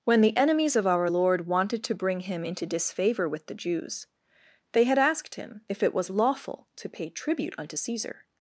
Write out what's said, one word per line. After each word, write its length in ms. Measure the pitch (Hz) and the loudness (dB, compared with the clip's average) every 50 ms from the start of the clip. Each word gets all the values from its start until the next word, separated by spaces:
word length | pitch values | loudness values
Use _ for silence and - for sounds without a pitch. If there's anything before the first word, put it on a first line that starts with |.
| _ | _
When 180 | - 233 226 | 4 6 6
the 140 | 220 220 214 | 6 6 6
enemies 400 | - 269 302 320 311 311 302 294 | 4 4 4 4 2 2 2 2
of 120 | 226 190 | 2 2
our 240 | 190 180 175 175 175 | 4 2 2 2 2
Lord 360 | 175 175 180 185 185 170 170 | 2 2 4 4 2 2 0
wanted 380 | 170 175 180 190 208 240 220 220 | 0 0 0 0 0 -2 -4 -4
to 120 | - 214 | -4 -4
bring 280 | 175 185 190 185 185 | -2 -2 -2 -2 -2
Him 240 | 185 196 185 170 165 | -6 -6 -6 -6 -4
into 220 | - 185 - 170 | -6 -4 -6 -4
disfavor 600 | 175 - 170 - - - - 185 214 240 - 180 | -4 -2 -2 -2 -4 -2 0 0 0 0 0 -2
with 200 | 156 143 156 _ | -2 -4 -6 _
the 80 | - - | -12 -14
Jews, 500 | 202 - 175 175 160 - - - - - _ _ _ _ _ _ _ _ _ _ _ _ _ | -8 -4 -4 -4 -4 -4 -8 -12 -12 -14 _ _ _ _ _ _ _ _ _ _ _ _ _
they 120 | - 233 240 | 2 4 4
had 160 | 247 269 277 | 6 4 4
asked 340 | 269 302 320 - - - - | 4 4 2 -2 -8 -12 -12
Him 280 | - - - - 208 _ | -12 -12 -12 -14 -18 _
"if 140 | _ 202 - | _ -2 0
it 120 | 208 185 - | 0 2 2
was 140 | 180 180 | 0 -4
lawful 600 | - 190 202 220 262 277 - - - - - _ _ _ | 0 0 2 2 2 0 -2 -6 -10 -12 -12 _ _ _
to 120 | - - | -14 -14
pay 220 | - - - 165 165 | -12 -8 -8 -10 -8
tribute 460 | _ - - 285 320 262 170 - - | _ -6 -4 -4 -2 -2 -2 -6 -6
unto 200 | - 151 - - | -8 -10 -8 -8
Caesar.' 500 | 151 - - 233 220 - - - - _ _ _ _ | -8 -6 -6 -6 -6 -6 -8 -8 -12 _ _ _ _